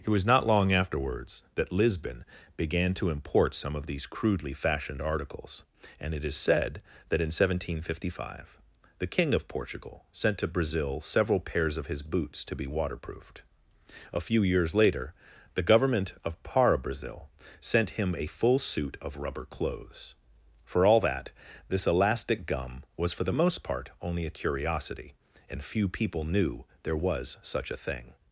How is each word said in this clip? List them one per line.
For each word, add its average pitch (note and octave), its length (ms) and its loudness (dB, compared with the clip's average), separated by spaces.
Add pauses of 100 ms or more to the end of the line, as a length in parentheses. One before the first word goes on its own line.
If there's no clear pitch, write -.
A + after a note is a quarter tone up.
It - 60 -2
was G2+ 160 2
not B2 220 4
long G2+ 260 4
afterwards C2+ 680 -2 (100)
that - 180 -2
Lisbon F2 540 0 (320)
began F2 380 0
to F#2 160 0
import D2 420 2
some D2 220 -4
of D2 100 -6
these C#2+ 220 -6
crudely F2 440 0
fashioned D2 480 -4
articles, D2+ 640 -6 (360)
and D#2+ 160 -4
it D2 100 -6
is C#2+ 100 0
said - 460 2 (280)
that E2 120 2
in D#2+ 80 2
seventeen F2+ 520 2
fifty E2 420 -6
five - 340 -14 (400)
the - 80 -2
King D3+ 300 2
of - 120 -2
Portugal - 640 -8
sent G#2 280 0
to G2 80 0
Brazil D#2+ 540 0
several G#2+ 380 2
pairs D#2+ 380 0
of C#2+ 80 -4
his D2+ 160 -4
boots D#2 440 -4
to - 100 -6
be C#2 100 -6
waterproofed. C#2+ 760 -6 (680)
A - 80 -2
few A2+ 220 2
years F2+ 320 2
later G2 400 2 (400)
the F2+ 100 -2
Government A2 600 4
of - 180 -6
Para, A2+ 380 4
Brazil, B1+ 500 -8 (300)
sent - 400 2
him F#2 180 0
a D2+ 80 -2
full B2 380 2
suit - 400 -2
of C#2+ 160 -6
rubber C#2 300 -6
clothes. - 680 -6 (500)
For F2+ 220 4
all A2 140 8
that, C#2 320 -2 (380)
this F#2+ 180 4
elastic G2 580 2
gum B1+ 380 -6 (120)
was F2 160 0
for - 120 -2
the F#2 80 0
most E3+ 320 2
part C2 260 -6 (100)
only E2+ 260 -4
a D2+ 40 -6
curiosity, D2 840 -4 (360)
and C#2 140 -8
few G2+ 240 0
people F2+ 340 -2
knew D#2 440 0 (180)
there D#2+ 120 -2
was D#2 460 -2
such - 300 -4
a B1+ 40 -6
thing. A#1+ 380 -10 (180)